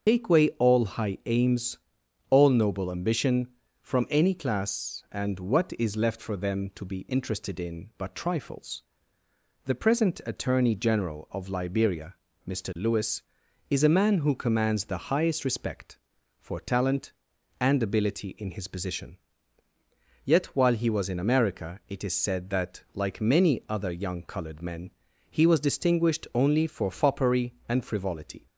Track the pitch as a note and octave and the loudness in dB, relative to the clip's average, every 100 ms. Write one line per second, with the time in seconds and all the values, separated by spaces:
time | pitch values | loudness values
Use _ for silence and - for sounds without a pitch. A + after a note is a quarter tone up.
0 | - A#3+ A#3+ E3 D3+ - B2 B2+ A2 - | 2 0 4 6 6 4 6 6 2 -2
1 | G#2 F#2+ - A#2+ B2 A#2+ - - _ _ | -4 -4 0 2 4 2 -2 -10 _ _
2 | _ _ _ C3+ C#3+ B2 G#2+ F#2+ F2+ F2+ | _ _ _ 6 6 6 2 0 -4 -2
3 | F#2+ A#2 C3+ B2 B2 _ _ _ - C3 | -2 0 2 0 -2 _ _ _ -2 -2
4 | A#2+ D3 F3+ F#3 C3+ G#2 G2 - - - | 2 2 2 0 -2 -2 -2 -6 -8 -12
5 | _ G2+ G2+ F#2 F#2 C#3 F3+ - A#2 G#2 | _ -6 -4 -4 0 0 0 -4 -4 0
6 | A2+ - - G2 G2 G2 G2 - F#2+ F#2 | -2 -2 -8 -4 -2 -2 -6 -8 -8 -8
7 | - B2 - A2 - F2+ F2 E2+ F#2+ _ | -4 -4 -2 -6 -4 -6 -6 -8 -12 _
8 | F#2+ - E3+ E3+ - - - - _ _ | -10 -6 -4 -4 -6 -14 -12 -14 _ _
9 | _ _ _ _ _ _ - B2+ A3 A#3 | _ _ _ _ _ _ -6 0 2 4
10 | G3+ - - - - B2+ B2 G2+ A#2 A2 | 2 0 -8 -6 0 2 2 2 0 0
11 | F2+ D2+ - G2 F#2+ F#2 F2+ G2+ A2 E2 | -2 -6 -8 -8 -4 -4 -2 2 2 0
12 | D#2+ - _ _ - F#2 - F2 A2 A2+ | -8 -18 _ _ -8 -8 -6 -4 0 0
13 | G#2 - _ _ _ _ _ C#3 D3+ E3+ | -2 -6 _ _ _ _ _ 2 4 4
14 | G#3 G3 D3 C3+ A#2+ A2 A2 G#2+ - F2 | 2 2 0 0 0 2 2 0 -2 -8
15 | - C#3 E3 D#3 C3+ - - - - - | -2 0 0 -2 -4 -4 -6 -8 -16 -20
16 | _ _ _ _ - E2+ - B2 C3 C3+ | _ _ _ _ -8 -8 -2 0 2 0
17 | - _ _ _ _ _ B2+ C#3 G#2+ G#2+ | -4 _ _ _ _ _ 2 2 2 2
18 | G#2 - F#2+ - G2 E2+ F#2 F#2 F2+ - | 0 -2 -10 -8 -8 -6 -8 -6 -6 -6
19 | C#2 - _ _ _ _ _ _ _ _ | -12 -18 _ _ _ _ _ _ _ _
20 | _ _ - E3+ F3+ C#3 B2+ A#2 A#2 G#2 | _ _ 2 2 2 2 2 4 0 0
21 | F#2 F2+ G2+ B2+ A2 - E2 F#2 _ G2 | -2 -2 2 2 2 -2 -10 -12 _ -8
22 | G2 - - F#2 F#2 F#2+ F2+ - _ - | -4 -2 -2 -2 -2 -2 -2 -8 _ -4
23 | G2+ - A2 D3+ F3+ B2+ - G#2+ F#2 F2 | -4 0 2 4 4 2 -2 -4 -4 -4
24 | F#2 F2+ - G2 D#2+ D#2 F2 E2+ F2 _ | -4 -4 -6 -8 -6 -6 -8 -6 -10 _
25 | _ _ _ - E3 D#3+ C#3+ - F3 E3+ | _ _ _ 2 4 4 2 0 0 2
26 | E3 D3+ - A#2+ C#3 D3+ D#3+ - G2 - | 0 -2 -4 0 2 2 0 -2 -4 0
27 | C#3+ - B2+ B2+ B2 - - B2 - G#2 | 0 2 2 2 -2 -8 -4 -4 -2 -4
28 | F#2+ E2 D#2 - _ | -4 -6 -10 -18 _